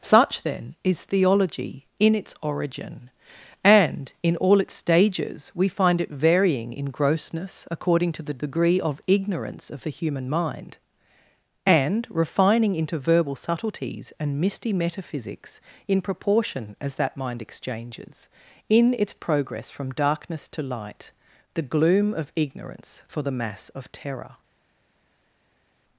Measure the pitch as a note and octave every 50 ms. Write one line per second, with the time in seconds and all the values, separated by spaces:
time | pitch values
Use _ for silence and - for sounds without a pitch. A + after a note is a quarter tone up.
0 | - - G#3+ A3+ C4+ - - - _ D#3 C3+ B2+ A#2 B2 - _ - F#3 F3+ -
1 | - _ - F#3+ F#3 F#3 G3 G3+ F#3+ F3 - - A2+ G#2+ - C3+ _ _ _ _
2 | G#3 A3 G#3+ G#3+ - - - - - D3+ D3 C#3+ D3 C#3+ - - - - A2+ A2+
3 | A#2+ B2 _ _ _ - - - - - - _ - G3 G#3+ G#3 F3+ C3 C#3 C#3+
4 | C#3 - _ _ - E3+ F3 - - F#3 G3+ G3+ G3+ - - - - - E3 E3+
5 | G3+ G#3+ F#3 - - - - - - - _ D#3+ F#3+ G3 - - F#3+ F3 F3 E3+
6 | E3+ - D3+ C3 C#3+ D#3+ E3+ F#3 G3+ F#3 C#3+ A#2+ A2+ A#2+ A#2+ - C#3 C#3 B2+ -
7 | D3 C#3 D#3 D#3+ - - - E3 F#3 F#3 - - - - E3+ - - F3+ E3+ E3+
8 | F3 F3 D#3+ - D3 D3 C#3+ B2 D3+ C#3+ C3 E3 E3+ E3+ F3+ F#3 F3+ D#3+ C#3 -
9 | _ - F#3+ G3+ G3 G3+ F#3+ C#3 A2 A#2 - - - - A#2+ - - D#3 - -
10 | E3+ D#3 C#3+ C3+ B2+ B2+ C#3+ E3 F3 D3 A#2+ A2+ - - - _ _ _ _ _
11 | _ _ _ _ _ _ _ _ _ _ _ _ _ G3 F3+ D3 C3+ D3 G3 A3+
12 | A#3 - - D#3+ E3 - - - F#3+ F#3+ A3 A#3 A3+ G#3 F#3+ D#3+ D#3+ D3+ F3 D3
13 | B2+ E3+ E3 E3+ D#3+ C#3+ C#3 - - - E3+ - - A3 - - C3+ A2+ A#2 A2+
14 | A#2+ - - _ D#3 D3 C#3 C#3+ D#3+ G3+ - - - A#3 G3+ F3+ E3+ F3 - -
15 | F3 - - C3+ A2 A2 G#2+ _ - - - - _ - - - _ - G3 F#3+
16 | F#3 - F#3 _ - G3+ G3+ A3+ G#3+ - - C3 A2 G#2 G#2 _ - C#3 - -
17 | C#3+ C3+ - C#3+ C3 B2 A#2+ A#2 A#2 - - - - C3 A#2 A2+ A#2 A#2+ A#2 -
18 | - - - - - _ _ _ - - - _ _ _ G#3+ A#3 A#3 A#3+ B3+ -
19 | G#3 - - _ - - D#3 D3 C#3 - A#2 G#2 A2 - - - C3+ C3 B2+ -
20 | C#3+ C#3+ D3+ - - - E3+ D3 - - - - C#3+ C3 B2+ A#2 G#2 G#2 - _
21 | - - _ _ _ _ _ _ _ _ _ E3 D3 B2+ - D3+ D#3 E3 F#3 G3+
22 | G#3 G#3 G#3 - D3 - _ E3 D#3 C3+ _ - - - - - - - - -
23 | - _ - D#3+ B2+ C#3 C3 B2 A#2 G#2+ G2+ - - - _ C#3 B2+ - - -
24 | - C#3+ C3+ A#2+ - - A#2+ _ _ _ _ _ _ _ _ _ _ _ _ _
25 | _ _ _ _ _ _ _ _ _ _ _ _ _ _ _ _ _ _ _